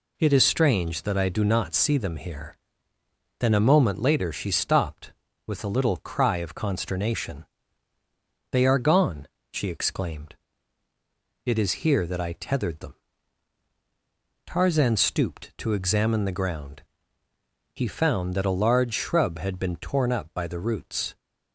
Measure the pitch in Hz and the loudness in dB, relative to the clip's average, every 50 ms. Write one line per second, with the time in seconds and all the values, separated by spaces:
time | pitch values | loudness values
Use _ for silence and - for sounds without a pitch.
0 | _ _ _ _ 160 151 139 131 - - - - 160 147 117 95 85 82 82 - | _ _ _ _ 2 4 4 4 4 2 2 4 4 4 4 2 0 -2 -4 -4
1 | - 107 98 98 95 95 90 107 104 104 110 117 98 - - - - - 147 135 | -4 -2 0 2 0 0 2 2 2 4 4 2 0 0 -2 -2 0 2 0 0
2 | 104 90 82 78 - 90 78 71 65 - - _ _ _ _ _ _ _ _ _ | 0 -2 -4 -4 -8 -8 -8 -8 -10 -12 -14 _ _ _ _ _ _ _ _ _
3 | _ _ _ _ _ _ _ _ - 113 110 104 104 123 147 156 131 104 95 98 | _ _ _ _ _ _ _ _ 2 4 4 4 6 6 6 6 6 4 2 0
4 | 110 135 160 135 95 85 78 - - 101 90 - - - 156 147 104 78 - _ | 0 0 2 0 -2 -4 -4 -6 -4 -4 -4 -4 0 2 2 2 2 0 -6 _
5 | - - - _ _ _ _ _ _ - 104 - - 101 101 123 131 117 92 - | -20 -20 -20 _ _ _ _ _ _ -8 -8 -4 -4 -2 -2 0 0 0 0 -2
6 | _ - - - 135 120 92 87 85 80 - - - 104 92 - - - 95 92 | _ -8 -2 0 0 0 0 -2 -4 -6 -6 -4 -2 -2 -2 -4 -4 -4 -4 -2
7 | 101 113 113 - - - 80 73 - _ _ _ _ _ _ _ _ _ _ _ | -2 -2 -2 -4 -6 -8 -10 -12 -14 _ _ _ _ _ _ _ _ _ _ _
8 | _ _ _ _ _ _ _ _ _ _ - 127 127 131 135 131 120 143 165 190 | _ _ _ _ _ _ _ _ _ _ 0 2 4 4 2 2 4 4 4 4
9 | 180 107 80 73 69 - _ _ _ _ - - - 95 82 - - - - - | 2 2 -2 -8 -12 -16 _ _ _ _ -8 -6 -4 -4 -4 -4 -4 -4 -2 -2
10 | 92 85 80 73 73 - - _ _ _ _ _ _ _ _ _ _ _ _ _ | -4 -4 -4 -8 -10 -14 -18 _ _ _ _ _ _ _ _ _ _ _ _ _
11 | _ _ _ _ _ _ _ _ _ 123 117 107 104 98 - - - 160 147 110 | _ _ _ _ _ _ _ _ _ -2 0 0 0 0 -2 -2 0 2 2 2
12 | 90 82 90 87 87 85 82 _ - - 143 131 107 87 80 - - 73 - _ | 2 -2 -2 -2 -2 -4 -6 _ -4 -4 -2 -2 0 -4 -4 -6 -12 -14 -14 _
13 | _ _ _ _ _ _ _ _ _ _ _ _ _ _ _ _ _ _ _ _ | _ _ _ _ _ _ _ _ _ _ _ _ _ _ _ _ _ _ _ _
14 | _ _ _ _ _ _ _ _ _ - - 175 185 185 160 151 139 120 113 - | _ _ _ _ _ _ _ _ _ -6 0 0 2 2 4 2 2 2 2 2
15 | - - - - 139 90 - - - - _ - - 113 107 98 92 92 104 104 | 0 0 0 0 0 0 -2 -10 -20 -20 _ -6 -2 -2 -2 0 0 0 0 2
16 | 107 113 113 110 101 98 90 98 95 92 82 76 71 71 71 - - _ _ _ | 2 2 2 0 0 -2 -2 -2 -2 -2 -2 -6 -8 -12 -14 -16 -20 _ _ _
17 | _ _ _ _ _ _ _ _ _ _ _ _ _ _ _ - 123 110 - - | _ _ _ _ _ _ _ _ _ _ _ _ _ _ _ -4 -4 -4 0 0
18 | 165 156 120 95 90 90 90 95 95 98 92 90 104 113 123 127 127 120 110 - | 0 2 2 0 0 0 -2 0 0 0 0 2 2 2 4 2 2 0 -4 -8
19 | - - - 170 131 92 82 80 87 98 95 90 95 92 87 - - - - 139 | -6 -2 0 0 0 0 -2 -4 -4 -4 -4 -2 -4 -4 -4 -6 -6 -4 -2 0
20 | 127 120 127 110 73 - _ 90 87 85 90 87 92 113 113 87 - _ - - | 0 0 -2 -2 -4 -6 _ -6 -6 -4 -6 -4 -2 -2 -4 -4 -6 _ -8 -8
21 | - - - _ _ _ _ _ _ _ | -8 -8 -10 _ _ _ _ _ _ _